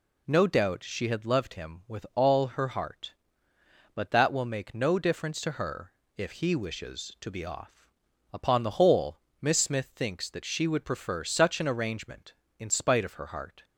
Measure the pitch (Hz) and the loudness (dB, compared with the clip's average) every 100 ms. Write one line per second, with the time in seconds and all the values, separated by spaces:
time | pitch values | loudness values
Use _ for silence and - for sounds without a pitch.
0 | _ _ - 156 196 131 101 87 - - | _ _ 2 4 4 4 2 -2 -8 -4
1 | 117 113 110 131 127 - 80 82 - 107 | -2 -2 0 0 0 -12 -12 -14 -12 -12
2 | - - 135 135 131 - 135 104 78 - | -6 2 4 6 2 -2 -4 -4 -6 -10
3 | - _ _ _ _ _ _ _ _ - | -18 _ _ _ _ _ _ _ _ -8
4 | 104 117 127 135 120 110 - 113 139 185 | 2 4 4 2 -4 -4 -6 0 2 2
5 | 170 165 156 - 165 - 87 - 90 _ | 2 0 -4 -6 -6 -4 -6 -6 -14 _
6 | _ - 98 - 170 165 90 - 64 67 | _ -8 -8 -2 0 0 -2 -8 -10 -10
7 | - - 110 92 82 73 - _ _ _ | -12 -10 -10 -8 -8 -10 -12 _ _ _
8 | _ _ _ - - 123 113 - 180 117 | _ _ _ -4 2 2 2 6 6 6
9 | 73 - _ _ 139 160 - 139 - - | 2 -10 _ _ 0 2 2 -2 -4 -6
10 | 120 90 - - - - 160 156 - 139 | -6 -4 -10 -10 -8 -2 0 0 -2 -6
11 | - 87 80 - 165 - 151 117 113 110 | -4 -6 -4 4 4 4 -2 -2 -2 -4
12 | - - - _ _ _ 110 - - 123 | -10 -16 -18 _ _ _ -4 0 4 4
13 | 95 - 73 78 69 - _ | 2 -8 -10 -8 -10 -14 _